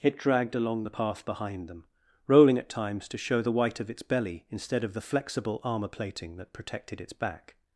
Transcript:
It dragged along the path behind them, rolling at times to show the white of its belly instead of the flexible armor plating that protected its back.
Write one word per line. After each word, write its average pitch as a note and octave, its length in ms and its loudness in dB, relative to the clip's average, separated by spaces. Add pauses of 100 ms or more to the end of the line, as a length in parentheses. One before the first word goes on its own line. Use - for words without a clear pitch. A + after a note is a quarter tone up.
It C#3+ 160 2
dragged B2 380 2
along A2+ 300 -2
the G#2+ 80 -8
path G#2+ 360 -4
behind G2 440 -6
them, E2+ 160 -16 (420)
rolling C3+ 300 10
at - 120 -4
times G#2 400 -4
to - 80 -8
show A#2+ 240 0
the A#2 100 0
white A#2 300 0
of G#2+ 100 -6
its - 120 -12
belly G2+ 480 -2
instead A#2 340 -4
of G2+ 80 -6
the G#2+ 80 -6
flexible A2+ 640 -4
armor A2 260 -2
plating F2 480 -10
that F2+ 160 -14
protected - 480 -12
its - 120 -14
back. - 440 -8 (180)